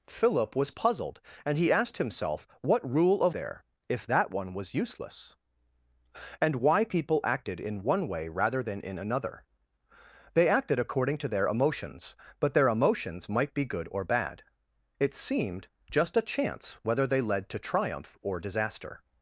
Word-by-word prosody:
Philip - - +2
was 140 +1 +1
puzzled, 230 0 -1 0.2
and 150 +1 +1
he 170 - +4
asked 230 +2 +3
himself - - -3
what 235 - +3
rule 170 +9 +4
of 180 - +4
there, - - -8 0.2
if - - -2
that - - +3
one 95 -1 -5
was 100 -1 -7
useless, - - -4 1.0
and 155 -3 +3
why 150 - +5
people 160 -6 +1
acted - - -1
in 105 -2 -6
one 185 - +2
way 80 0 -5
rather 130 +10 +1
than 100 -3 -5
in 95 -1 -8
another. 115 +8 -4 0.9
They 170 +1 +6
acted 265 - +3
according 130 +4 0
to 145 -1 -3
their 100 - +1
emotions, 135 +7 -1 0.2
but - - +1
their - - +7
emotions 90 +1 +1
might 125 +7 0
be 140 -1 0
good 85 -9 -5
or 100 -2 -3
bad; - - -1 0.5
it 140 0 +1
seemed 95 - 0 0.2
just 160 +7 +2
a 230 - +6
chance 280 +6 -2
whether 115 +5 +2
they 135 0 +2
led 100 -5 -1
to - - -5
triumph - - -2
or 95 -3 -3
disaster. 110 +3 -4
135 Hz, 165 wpm, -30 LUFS, 100-165 Hz, 1.0 s, their